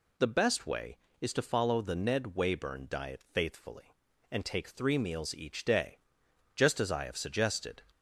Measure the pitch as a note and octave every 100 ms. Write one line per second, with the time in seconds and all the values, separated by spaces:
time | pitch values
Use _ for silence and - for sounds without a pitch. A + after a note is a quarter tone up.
0 | _ _ A#2+ A#2+ A#3 - - A#1 A#1 -
1 | _ _ B2 - - A#2+ A#2+ A#2 G2 F2
2 | G#2 C3+ A#2 F2+ F#2 E2+ C#2 C2+ C2+ C#2+
3 | C2+ C2+ _ - D#2+ - - A#1 - _
4 | _ _ _ A#2 - F#2 - - C3 C#3+
5 | G2 D#2+ D#2 E2 D#2 - - G#2+ - -
6 | _ _ _ _ _ - D3+ - G2 D#2
7 | C2+ - D2+ E2+ A2 - B1 - - _